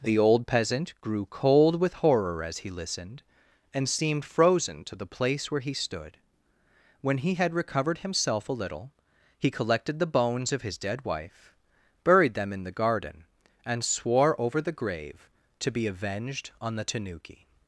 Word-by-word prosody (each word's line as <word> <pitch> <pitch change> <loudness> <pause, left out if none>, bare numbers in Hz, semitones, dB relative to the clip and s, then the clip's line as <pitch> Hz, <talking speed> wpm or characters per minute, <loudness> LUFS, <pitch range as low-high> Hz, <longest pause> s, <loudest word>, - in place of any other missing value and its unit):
The 110 -1 +2
old 115 +3 +6
peasant 125 - 0
grew 105 -3 -4
cold 150 - +5
with 185 -1 0
horror 95 - +3
as 80 +4 -7
he 100 - -8
listened, 90 - -8 0.5
and 135 -1 -2
seemed 150 +1 0
frozen 170 0 +3
to - - -11
the - - -10
place 130 +5 -2
where 145 -1 -1
he 140 +1 -6
stood. 80 - -6 0.8
When 135 0 0
he 185 +8 0
had 175 -2 +1
recovered 165 -1 -1
himself 180 - 0
a - - -1
little, 120 +3 -8 0.5
he 140 - +1
collected 120 +7 -1
the 175 -1 +1
bones 125 -2 +1
of 140 -3 -2
his 95 -7 -6
dead - - -5
wife, - - -8 0.5
buried 170 - +7
them 100 -1 -4
in 95 -1 -8
the 95 - -9
garden, 95 -8 -2 0.4
and 120 -1 -2
swore 135 +8 +4
over 120 +6 0
the 155 +3 -3
grave 90 - -8 0.3
to - - -1
be 120 -1 -3
avenged 105 +6 -6
on 115 -1 -5
the 110 - -5
Tanuki. 95 -9 -8
120 Hz, 170 wpm, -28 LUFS, 105-150 Hz, 0.8 s, buried